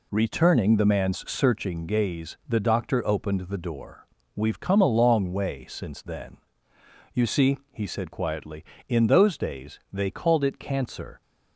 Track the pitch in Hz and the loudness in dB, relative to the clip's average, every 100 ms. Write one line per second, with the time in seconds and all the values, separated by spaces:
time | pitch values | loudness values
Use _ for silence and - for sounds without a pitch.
0 | _ 104 113 - 170 143 98 107 104 101 | _ -2 0 2 4 4 4 4 4 4
1 | 95 90 - - 131 113 98 85 82 107 | 0 -2 -8 0 2 2 -4 -6 -2 -2
2 | 101 85 80 - - 113 107 117 - 127 | -2 -4 -10 -14 -2 0 2 0 2 -2
3 | 107 104 104 98 92 98 85 71 57 - | 0 0 0 -2 -2 -6 -6 -8 -12 -16
4 | _ _ _ - 110 104 - 202 165 113 | _ _ _ -2 -2 -2 0 2 4 4
5 | 123 113 92 95 95 69 - - 85 73 | 4 4 0 -2 -4 -4 -12 -10 -10 -10
6 | - 78 57 - _ _ _ _ _ - | -10 -10 -10 -16 _ _ _ _ _ -20
7 | _ - 117 - 135 135 _ - 101 - | _ -2 0 2 2 0 _ -8 -6 -4
8 | 90 - 85 78 78 78 - - - 117 | -8 -4 -4 -4 -8 -14 -14 -20 -2 2
9 | 113 151 208 - 85 69 69 - _ 98 | 4 6 4 2 -6 -6 -12 -18 _ -4
10 | 98 - 165 160 139 - - 135 127 - | -4 -2 0 0 0 -4 -6 -4 -4 -8
11 | 64 - _ _ _ | -12 -14 _ _ _